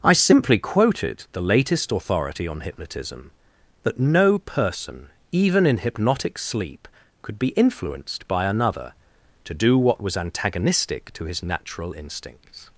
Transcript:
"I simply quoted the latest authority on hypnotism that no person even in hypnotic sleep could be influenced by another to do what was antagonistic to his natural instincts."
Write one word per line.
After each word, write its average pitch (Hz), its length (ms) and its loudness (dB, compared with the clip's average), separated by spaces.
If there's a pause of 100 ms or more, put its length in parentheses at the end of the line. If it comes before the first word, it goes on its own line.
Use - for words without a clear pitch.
"I 170 100 6
simply 208 440 6
quoted - 760 0
the 90 80 -6
latest 123 500 2
authority 87 560 -2
on 78 140 -8
hypnotism 65 720 -12 (520)
that - 160 -2
no 180 400 4
person 87 720 -6 (220)
even 185 340 4
in 131 140 4
hypnotic 120 580 -2
sleep - 500 -8 (340)
could 107 180 -12
be 131 100 0
influenced 82 760 -2
by 92 180 0
another 98 480 -2 (520)
to - 80 -10
do 113 240 4
what 127 240 2
was 98 160 -4
antagonistic 92 960 -2
to - 120 -10
his 82 180 -8
natural 87 500 -8
instincts." - 760 -16 (100)